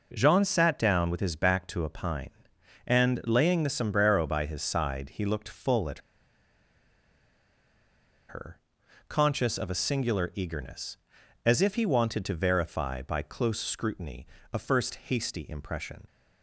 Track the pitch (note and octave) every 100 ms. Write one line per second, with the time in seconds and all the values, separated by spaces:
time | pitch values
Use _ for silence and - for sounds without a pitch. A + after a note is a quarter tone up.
0 | _ G#2 B2+ F#3 G3+ - E3 - G#2+ F2+
1 | E2+ F2 F#2+ D#2+ F#2 F#2 - F2 D#2+ -
2 | F2+ D2+ C2+ _ _ _ _ - - B2
3 | B2 B2 A2+ A#2 E3 F3+ D3 - A2+ G2+
4 | G#2 G2 D2+ D2+ D2+ D2+ - F2 D2 C2+
5 | C#2 - G2+ G#2 - - - A#2+ D#2 C#2
6 | _ _ _ _ _ _ _ _ _ _
7 | _ _ _ _ _ _ _ _ _ _
8 | _ _ - - - - _ _ _ -
9 | _ - D3 C#3 A#2+ - F#2 - - C#3
10 | A#2+ G2+ F2 G2+ F2+ D2+ C2 - - -
11 | _ _ - _ A#2 B2 G3 A#3 G#3+ B2+
12 | A#2 A2 F#2 E2 F#2 F#2 E2 - C#2 C2
13 | C#2 D#2 - - A#2+ G#2+ - - A2 -
14 | D#2+ B1 - - - A2+ - C3 - -
15 | - B2 - E2+ D2 D2+ - D2+ - -
16 | - _ _ _